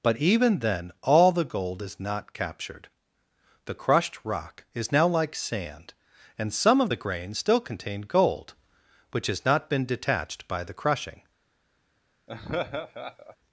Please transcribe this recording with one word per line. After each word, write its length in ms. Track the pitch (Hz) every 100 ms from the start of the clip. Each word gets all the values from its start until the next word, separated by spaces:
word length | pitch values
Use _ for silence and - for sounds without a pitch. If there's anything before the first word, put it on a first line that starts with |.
But 140 | 120 113
even 420 | 156 226 247 175
then 320 | 113 90 87 -
all 300 | - 151 180
the 140 | 175
gold 360 | 151 104 92 92
is 180 | 101 -
not 340 | 98 104 -
captured. 560 | - 85 - - - - _ _ _ _ _ _ _
The 100 | -
crushed 440 | 98 - 151 - -
rock 420 | 110 95 80 - _
is 180 | 117 113
now 160 | 143 175
like 280 | 170 156
sand, 580 | - - 110 82 73 - _ _ _ - -
and 140 | 107
some 300 | - 202 262
of 80 | 226
the 160 | 120
grains 360 | 98 87 90 110
still 240 | - 233
contain 420 | 240 107 - 101
gold, 520 | 104 180 165 78 - - _ _ _ _ _
which 160 | 120 -
has 180 | 95
not 260 | 131 143 -
been 160 | 139
detached 640 | 123 123 - 107 73 - -
by 160 | 90
the 100 | 87
crushing. 520 | - 147 139 - - _ _ _ _ _ _ _ _ _ _ _ 117 - 156 151 139 165 120 131 - - - _